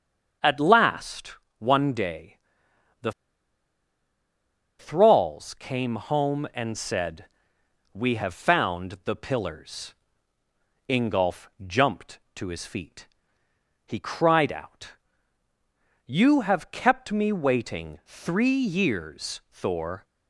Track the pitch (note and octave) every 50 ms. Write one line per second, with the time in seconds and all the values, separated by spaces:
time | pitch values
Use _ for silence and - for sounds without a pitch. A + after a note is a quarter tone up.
0 | _ _ _ _ _ _ _ _ - D3+ C#3 C3+ D3 E3 A3+ A#3 G3+ C3+ - -
1 | - - - - - - - - _ _ _ _ A2 A#2 C#3 C#3 C#3+ C#3+ B2 A2+
2 | G2 F2 E2 D#2 D#2+ - _ _ _ _ _ _ _ _ _ _ _ _ _ _
3 | - A2+ - _ _ _ _ _ _ _ _ _ _ _ _ _ _ _ _ _
4 | _ _ _ _ _ _ _ _ _ _ _ _ _ _ _ _ - - D3+ E3
5 | G#3 A3+ G3 A#2+ F#2 D#2 D2+ - - - - - - - C3+ B2+ B2+ A#2+ A2+ G#2
6 | - - D3+ D3 C#3+ C#3+ C#3+ C#3+ D3 - _ B2 A#2 A2+ A2 - - - A#2 F#2
7 | F2 E2 D#2+ E2 - _ _ _ _ _ _ _ _ _ _ _ _ _ _ G2
8 | A#2+ B2+ A#2 G#2 G#2+ F#2 E2+ - - - F3 E3 A#2+ F#2+ F2 F2 F#2 F#2 F#2+ -
9 | _ - G#2+ - - - C#3 A#2+ G2 E2+ D#2 D2 - - - - - - _ _
10 | _ _ _ _ _ _ _ _ _ _ _ _ _ _ _ _ _ - C3 B2
11 | A#2+ G#2+ F#2+ F#2+ F#2 F2+ E2+ - - - _ _ G2 F2+ E2+ A#2+ C#3 C3+ F#2 -
12 | - - - _ _ _ _ - G#2+ F2+ F2 E2+ - - - G#2 D#2+ - _ -
13 | - _ _ _ _ _ _ _ _ _ _ _ _ _ _ _ _ _ A#2+ G2+
14 | - - - - E3 E3 D#3+ E3 D3+ B2+ E2 D2+ D2+ - _ _ - - - _
15 | _ _ _ _ _ _ _ _ _ _ _ _ _ _ _ _ _ _ _ _
16 | _ - A#2+ E3+ A3+ C#4+ D4 C#4+ G3+ F3+ G3 D#3+ - _ - - - A#3+ C4 -
17 | - - G#3 G#3 G#3 G#3+ G#3 F3+ C#3+ C3+ B2+ B2 A2+ - - E2+ E2 D#2 D2+ -
18 | _ _ - - - - E3+ G3+ A#3+ C4 C4 C4+ C4 G#3 D#3 F#3 G3+ D3 G#2+ F2
19 | D#2 D#2 - - - - - - _ _ _ - - G2+ F2+ E2 D#2+ E2 F2+ -
20 | _ _ _ _ _